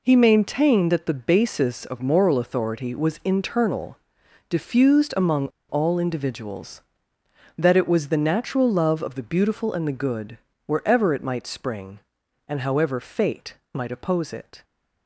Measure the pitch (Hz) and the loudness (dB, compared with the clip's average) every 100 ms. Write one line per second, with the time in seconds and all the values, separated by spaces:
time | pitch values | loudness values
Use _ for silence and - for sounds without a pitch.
0 | - 254 233 214 202 - 294 220 170 170 | 4 6 6 4 2 0 4 4 4 0
1 | - 139 123 185 226 - 127 - - 127 | 0 -4 2 2 2 0 -2 -2 -12 -6
2 | 127 165 196 131 117 127 110 110 123 123 | 0 2 2 0 -2 -4 -4 -4 -8 -2
3 | 160 156 190 190 - 240 226 110 78 - | -4 -2 -2 -2 -2 -2 -2 -2 -8 -14
4 | _ _ _ _ _ 165 - 240 269 285 | _ _ _ _ _ -6 0 4 6 4
5 | 294 - 180 147 139 _ _ 147 160 175 | 2 0 0 0 -4 _ _ -2 0 0
6 | 175 165 135 120 107 98 - - _ _ | -2 -2 -4 -6 -10 -10 -12 -20 _ _
7 | _ _ _ _ _ - 170 180 175 170 | _ _ _ _ _ 0 4 4 4 0
8 | 143 151 151 190 - 269 254 190 160 160 | 0 0 0 0 -2 0 2 2 2 0
9 | 131 131 113 170 208 214 226 175 156 127 | -4 -8 -4 0 0 -2 -4 -4 -4 -2
10 | 139 113 104 - _ _ - 151 - 240 | -4 -4 -8 -16 _ _ -4 -2 2 2
11 | 196 139 131 123 - - 135 107 95 104 | 2 -2 -4 -6 -8 -10 -8 -8 -12 -18
12 | _ _ _ _ - 143 135 135 156 127 | _ _ _ _ -8 -6 -2 -2 -2 -4
13 | - - 190 - - - _ 143 120 123 | -6 -2 -2 -2 -14 -20 _ -8 -8 -8
14 | - 180 160 - - - _ _ _ _ | -4 -4 -4 -10 -14 -20 _ _ _ _